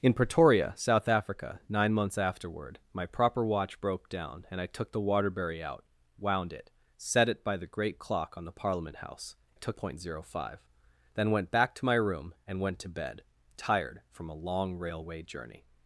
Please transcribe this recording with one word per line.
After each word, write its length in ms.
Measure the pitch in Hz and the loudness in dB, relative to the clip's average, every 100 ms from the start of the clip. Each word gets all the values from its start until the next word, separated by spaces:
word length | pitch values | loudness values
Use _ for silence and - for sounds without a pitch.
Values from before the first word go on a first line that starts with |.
In 120 | 131 | 6
Pretoria, 580 | 117 123 - 165 107 - | 4 2 8 8 8 4
South 320 | - - 110 117 | -2 2 4 4
Africa, 520 | 110 - 98 - - - | 2 2 -8 -8 -12 -4
nine 240 | 104 107 | 2 4
months 240 | 107 101 104 | 4 2 0
afterward, 640 | 95 - 87 78 67 - _ | -2 -2 -10 -10 -12 -16 _
my 140 | 95 | -8
proper 400 | 87 - 120 123 | -6 2 2 4
watch 360 | 110 104 95 - | 2 2 0 -2
broke 280 | 101 92 _ | -2 -2 _
down 360 | 92 78 76 - | -8 -8 -12 -10
and 120 | 92 | -8
I 60 | 90 | -6
took 260 | - - | -6 -4
the 80 | 107 | -2
Waterbury 600 | 101 101 101 92 87 82 | 2 4 2 -2 -4 -4
out, 220 | 78 62 _ _ _ - | -8 -10 _ _ _ -6
wound 360 | 101 95 87 | -2 -2 -2
it, 180 | 80 - _ _ _ | -10 -16 _ _ _
set 320 | - 123 117 | 0 4 4
it 140 | 104 | 2
by 140 | - 95 | -4 -4
the 100 | 87 | -6
great 320 | - 107 - | -2 -2 -4
clock 380 | - 95 80 - | -4 -2 -2 -8
on 80 | |
the 80 | 85 | -12
Parliament 460 | - 101 92 80 - | -4 -2 -2 -4 -10
House 360 | - - - - _ | -14 -14 -16 -18 _
(took 260 | _ - - | _ -8 -6
point 240 | 98 73 | -8 -6
zero 220 | 87 80 | -8 -8
five), 380 | - 90 60 - _ _ _ _ _ - | -8 -8 -8 -10 _ _ _ _ _ 0
then 140 | 107 | 2
went 220 | 107 90 | 2 2
back 220 | 117 123 | 2 2
to 120 | - 127 | 0 2
my 100 | 117 | 2
room 360 | 104 85 85 - - | 2 -2 -8 -16 -8
and 140 | 95 | -2
went 180 | 95 90 | -2 -2
to 80 | 95 | -10
bed, 320 | 82 69 - _ _ _ - | -8 -8 -10 _ _ _ -10
tired 420 | - 104 67 - _ | 0 0 0 -12 _
from 200 | - 80 | -12 -10
a 140 | 78 | -8
long 320 | 87 92 95 87 | -2 0 0 -2
railway 460 | 85 82 80 82 | -6 -6 -10 -12
journey. 440 | 80 71 58 - _ _ | -10 -12 -12 -18 _ _